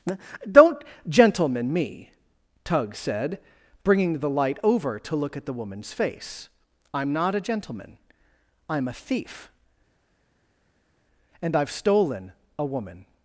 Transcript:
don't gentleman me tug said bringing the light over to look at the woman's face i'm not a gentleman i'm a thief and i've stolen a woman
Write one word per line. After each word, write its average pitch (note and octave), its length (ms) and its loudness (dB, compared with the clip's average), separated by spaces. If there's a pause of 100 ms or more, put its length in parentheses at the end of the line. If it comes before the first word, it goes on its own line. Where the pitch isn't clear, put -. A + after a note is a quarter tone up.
(480)
don't D4+ 340 8 (240)
gentleman D3 640 4
me C#3+ 380 -4 (540)
tug A#2 320 -2
said B2+ 440 -4 (440)
bringing F#3 360 2
the D3 100 -2
light C#3 340 0
over F#3 340 2
to - 180 -6
look C#3+ 220 -4
at C3+ 80 -12
the C3+ 80 -6
woman's G#2+ 400 -10
face - 560 -6 (420)
i'm C#3+ 220 -2
not F3 220 0
a G#3 60 -2
gentleman D#3+ 580 -8 (680)
i'm C#3+ 200 -2
a A#2+ 60 -6
thief - 580 -8 (1900)
and E3 140 -2
i've D3 160 2
stolen C#3+ 600 0 (280)
a D3 60 -2
woman G2 400 -8 (180)